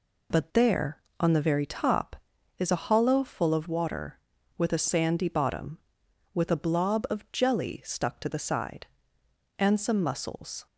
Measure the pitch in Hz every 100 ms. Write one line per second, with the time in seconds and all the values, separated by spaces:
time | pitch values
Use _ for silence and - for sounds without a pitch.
0 | _ _ _ 160 - 226 240 - 143 -
1 | _ _ 170 160 156 147 143 - 277 202
2 | - - _ _ _ _ 185 175 - 220
3 | 240 269 262 - 165 156 165 165 165 -
4 | 147 - _ _ _ - 170 160 - 165
5 | 160 165 175 160 135 - - 156 _ _
6 | _ _ _ 175 165 170 165 170 185 220
7 | - 208 - - 254 226 117 - - -
8 | 123 - - 147 - 131 - - - _
9 | _ _ _ _ _ - 202 208 226 214
10 | 156 - - - - - -